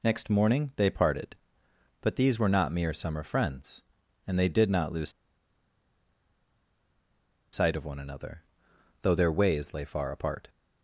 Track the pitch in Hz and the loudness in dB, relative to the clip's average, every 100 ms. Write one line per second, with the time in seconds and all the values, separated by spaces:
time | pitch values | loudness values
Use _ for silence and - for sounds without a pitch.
0 | 117 110 - 101 107 131 147 - 101 - | 0 -2 0 2 4 2 -2 0 0 4
1 | 82 69 - - _ _ _ _ _ _ | 0 0 -8 -16 _ _ _ _ _ _
2 | 107 - 131 113 104 98 76 87 85 78 | -4 2 0 2 2 4 2 0 -2 -2
3 | 82 76 - 135 95 65 - - _ _ | -4 -6 -4 -2 -2 -4 -14 -20 _ _
4 | _ _ - 92 92 95 104 92 78 82 | _ _ -4 2 2 4 2 2 0 -4
5 | 76 - _ _ _ _ _ _ _ _ | -6 -8 _ _ _ _ _ _ _ _
6 | _ _ _ _ _ _ _ _ _ _ | _ _ _ _ _ _ _ _ _ _
7 | _ _ _ _ _ - 85 78 71 69 | _ _ _ _ _ -2 0 0 -8 -10
8 | 69 69 - - _ _ _ _ _ _ | -10 -12 -12 -14 _ _ _ _ _ _
9 | 95 87 85 80 101 76 73 76 71 73 | 0 4 2 4 2 2 -4 -8 -6 -4
10 | 67 71 76 71 - _ _ _ | -4 -4 -6 -6 -12 _ _ _